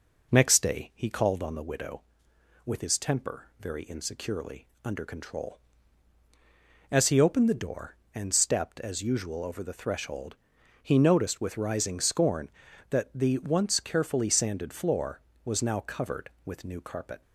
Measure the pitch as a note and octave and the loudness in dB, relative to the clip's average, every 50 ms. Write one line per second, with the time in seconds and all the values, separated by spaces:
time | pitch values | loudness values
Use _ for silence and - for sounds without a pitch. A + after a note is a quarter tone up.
0 | _ _ _ _ _ _ - B2+ C3 - - - - E2+ C#2 D#2 - - _ - | _ _ _ _ _ _ 6 6 8 8 6 4 4 2 -2 -2 -8 -14 _ -6
1 | - A2 - - A2 G2+ F#2+ F2 E2+ D#2 D#2+ D#2 D#2 E2 D2 - D2 C#2+ C#2+ C#2+ | -6 -6 -2 2 2 2 2 0 -4 -6 -6 -6 -6 -6 -6 -6 -6 -8 -10 -12
2 | _ _ _ _ _ _ _ _ _ _ _ - _ A#2+ A2+ - - F2 - - | _ _ _ _ _ _ _ _ _ _ _ -12 _ -6 -6 -4 -2 -2 -2 0
3 | - - C#3 B2+ - - - - - _ _ _ - F2+ D#2 D2+ - - E2+ D#2 | 0 -2 -2 -2 -2 -8 -12 -12 -16 _ _ _ -8 -6 -6 -6 -8 -8 -10 -8
4 | - - - - - - G#2+ E2+ - - C2+ - - _ _ _ - A#2+ G#2 - | -8 -8 -10 -8 -6 -4 -4 -4 -6 -8 -12 -14 -16 _ _ _ -8 -6 -6 -6
5 | E2 - - E2 - - - E2 - - - _ _ _ _ _ _ _ _ _ | -8 -10 -10 -12 -12 -10 -8 -8 -8 -8 -12 _ _ _ _ _ _ _ _ _
6 | _ _ _ _ _ _ _ _ _ _ _ _ _ _ _ - _ _ C3+ C3+ | _ _ _ _ _ _ _ _ _ _ _ _ _ _ _ -20 _ _ 2 4
7 | - - C#3+ C3+ D3 F3 - C4 A#3 A3+ A3 A#2+ - - - - D2+ - - _ | 4 6 6 6 6 6 6 4 4 4 2 0 -4 -8 -8 -10 -12 -14 -16 _
8 | _ _ _ A2 G2+ F#2+ - - - - - G2+ E2+ - _ - - G#2+ F#2 E2+ | _ _ _ -8 -4 0 2 0 2 4 2 0 0 -4 _ -10 -10 -8 -8 -4
9 | G2 A2+ B2+ A2+ G2 E2+ D#2+ E2 F2 F2+ E2 G2+ F#2 F2+ F2 - - A2 G2 - | -2 -2 -2 -2 -2 -6 -6 -6 -6 -6 -6 -8 -8 -10 -10 -6 -4 -4 -4 -4
10 | - - D2 C2+ C2+ - - _ _ _ _ _ _ _ _ _ _ - C#3+ C3+ | -6 -8 -8 -10 -10 -12 -16 _ _ _ _ _ _ _ _ _ _ 4 6 8
11 | C#3 D#3+ F3+ E3 A2 F#2 - - G#2+ F#2+ - A2 G#2+ G#2+ A2 A2 G#2 G2+ F2+ E2+ | 8 8 6 6 4 0 -2 -2 -4 -4 -2 -4 -2 -2 0 -2 -2 -2 -4 -2
12 | - - - - E3+ C#3+ F2+ D#2+ C#2+ - _ - - - - - - _ - B2+ | -2 0 2 4 2 2 2 -2 -6 -10 _ -20 -20 -20 -20 -20 -8 _ -2 -2
13 | - - - B2+ C3 C3 B2+ C3 - C#3 D#3 F3+ G3+ G3+ - - - - - D#3+ | -2 -2 -2 0 2 2 2 0 0 0 2 2 2 2 0 -2 -2 0 -2 -2
14 | D#3 - - C3 A#2 G#2 - - A#2 G#2+ G#2 F2 F2 D2+ - - - F3 C3+ F2 | 0 0 0 0 2 2 2 2 2 0 -2 -4 -6 -10 -8 -4 0 0 0 0
15 | C#2 C2+ - - _ _ _ _ _ A#2+ A2 - A#2+ A#2 A2 G2+ - - - - | -2 -6 -8 -12 _ _ _ _ _ -4 -2 0 0 0 -2 -2 -4 -6 -6 -6
16 | C3 F#2+ C#2 - - - - _ _ F#2+ F2 - - F2+ F2+ E2+ - - - F2 | -4 -4 -4 -8 -8 -14 -20 _ _ -10 -10 -8 -8 -8 -8 -8 -10 -10 -10 -10
17 | D#2+ - C2 - _ _ | -10 -10 -14 -14 _ _